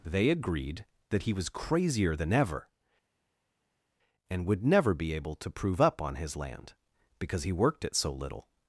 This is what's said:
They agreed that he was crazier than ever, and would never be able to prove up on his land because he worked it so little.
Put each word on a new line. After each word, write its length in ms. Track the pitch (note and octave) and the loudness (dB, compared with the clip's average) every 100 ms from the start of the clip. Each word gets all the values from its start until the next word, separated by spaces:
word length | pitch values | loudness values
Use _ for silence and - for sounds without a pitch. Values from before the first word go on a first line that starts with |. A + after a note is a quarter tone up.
They 240 | E2 F#2+ B2 | -2 2 2
agreed 560 | E3+ A#2 D#2+ C2+ E2 - _ _ | 2 0 -2 -4 -8 -14 _ _
that 140 | G2+ | 0
he 100 | - | 0
was 160 | F#2+ E2+ | -2 -4
crazier 640 | - - E3 F3+ A#2+ F2+ | -6 -2 0 2 2 2
than 180 | D#2 D#2+ | 2 2
ever, 380 | A#2+ A2+ C#2 - _ _ _ _ _ _ _ _ _ _ _ _ _ _ _ _ | 2 2 -2 -10 _ _ _ _ _ _ _ _ _ _ _ _ _ _ _ _
and 160 | F#2 F2+ | -4 0
would 180 | G2+ | 2
never 300 | A#2+ G3 C3 | 6 6 4
be 180 | D#2 D#2+ | 2 0
able 200 | D#2 D2 D2+ | -2 -4 -8
to 140 | - | -10
prove 300 | - G2+ F2+ | -4 -2 4
up 220 | D#3 - | 2 2
on 140 | D2 C#2 | -6 -6
his 200 | D#2+ D2+ | -6 -6
land 380 | C#2 G#1 - _ _ _ _ _ | -8 -10 -16 _ _ _ _ _
because 260 | F2 F2+ | -4 -2
he 80 | F2 | -2
worked 320 | E2+ B2+ - | 2 2 0
it 120 | - - | -4 -2
so 160 | D#2+ | -2
little. 360 | C2+ C#2 - _ _ | -4 -8 -8 _ _